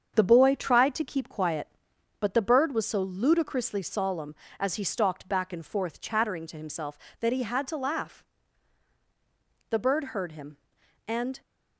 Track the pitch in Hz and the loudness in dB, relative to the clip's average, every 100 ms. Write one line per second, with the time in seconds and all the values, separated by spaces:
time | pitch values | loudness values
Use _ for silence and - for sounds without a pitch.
0 | _ - 185 240 262 277 - 240 277 - | _ 0 6 8 8 2 2 4 4 0
1 | 302 269 - - 180 156 - _ _ _ | -4 -4 -6 -2 -2 -2 -6 _ _ _
2 | _ _ 202 233 196 247 311 233 - 208 | _ _ 2 2 4 4 4 -2 -2 -2
3 | 190 185 254 339 302 262 - 202 - 220 | -2 0 2 2 2 -4 -4 -6 -4 -4
4 | 196 175 147 - - - 190 - 196 - | -2 -4 -6 -12 -20 -6 -4 -2 -6 0
5 | 202 180 - 190 185 165 160 202 180 - | 0 -2 -4 -4 -4 -8 -6 -4 -4 -6
6 | - 214 226 175 160 156 156 - 147 - | -4 -2 0 -4 -8 -10 -10 -8 -8 -10
7 | - - 233 262 214 247 269 302 262 311 | -20 -4 -2 -2 -2 -4 -4 -4 -4 -4
8 | 170 - _ _ _ _ _ _ _ _ | -8 -14 _ _ _ _ _ _ _ _
9 | _ _ _ _ _ _ _ 226 247 302 | _ _ _ _ _ _ _ -2 0 0
10 | 269 214 175 156 147 151 _ _ _ _ | -2 -6 -6 -8 -12 -14 _ _ _ _
11 | - 233 247 262 _ _ _ | -8 -4 -4 -8 _ _ _